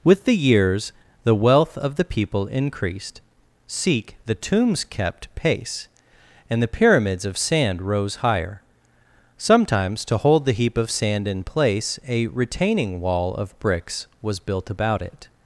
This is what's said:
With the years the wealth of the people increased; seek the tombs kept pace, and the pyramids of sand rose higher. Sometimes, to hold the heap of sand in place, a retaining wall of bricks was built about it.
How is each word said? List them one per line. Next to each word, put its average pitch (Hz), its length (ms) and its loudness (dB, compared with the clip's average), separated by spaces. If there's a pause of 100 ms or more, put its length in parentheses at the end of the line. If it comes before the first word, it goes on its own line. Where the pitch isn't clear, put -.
With 190 220 6
the 247 100 4
years 104 580 4 (300)
the 113 120 4
wealth 127 420 4
of 143 180 -4
the 180 100 0
people 101 420 -2
increased; 123 720 -6 (460)
seek - 580 -2
the 113 100 -2
tombs 220 480 0
kept - 520 -6
pace, - 520 -4 (640)
and 117 120 0
the 117 60 0
pyramids 113 580 2
of 98 120 -6
sand 110 440 -2
rose 101 340 -2
higher. 101 480 -2 (720)
Sometimes, 107 680 2
to 113 120 0
hold 147 280 4
the 131 60 2
heap 117 260 0
of 113 140 -2
sand 104 360 -2
in 95 160 -4
place, 110 640 -2
a 117 200 -2
retaining 123 760 -2
wall 90 340 0
of - 240 -6
bricks - 480 -4 (140)
was 107 180 -4
built 95 300 -6
about 107 320 -2
it. - 260 -14 (180)